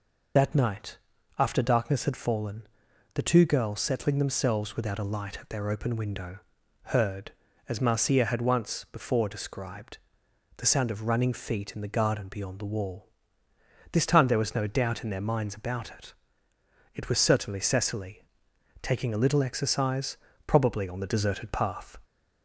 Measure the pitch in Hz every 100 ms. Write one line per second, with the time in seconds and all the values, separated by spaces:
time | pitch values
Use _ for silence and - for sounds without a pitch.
0 | _ _ _ - 139 147 120 95 - -
1 | _ _ _ - 131 - 120 117 - 139
2 | - 120 - 110 104 104 - _ _ _
3 | _ - - 170 170 139 110 104 - 131
4 | - 143 139 - 127 107 107 - 110 101
5 | 101 104 101 - - 107 104 107 123 113
6 | 104 95 90 92 _ _ _ _ - 131
7 | 104 95 - _ _ _ - 110 123 113
8 | - 131 117 120 120 123 107 - - -
9 | - 123 104 107 - - 95 95 - -
10 | _ _ _ _ _ - 120 139 120 104
11 | 110 117 127 120 - 110 104 110 104 117
12 | 110 107 95 104 95 98 101 107 98 95
13 | - _ _ _ _ _ _ - - 170
14 | - 170 127 110 110 117 104 131 120 117
15 | 113 95 104 113 107 104 117 123 - -
16 | - - _ _ _ _ _ _ _ -
17 | - 120 - 135 - 98 - - - 110
18 | 95 104 _ _ _ _ _ - - 123
19 | 123 107 131 147 131 - 135 - 131 131
20 | 135 - _ _ - 151 127 107 95 92
21 | 98 110 104 95 110 - 104 90 - -
22 | - _ _ _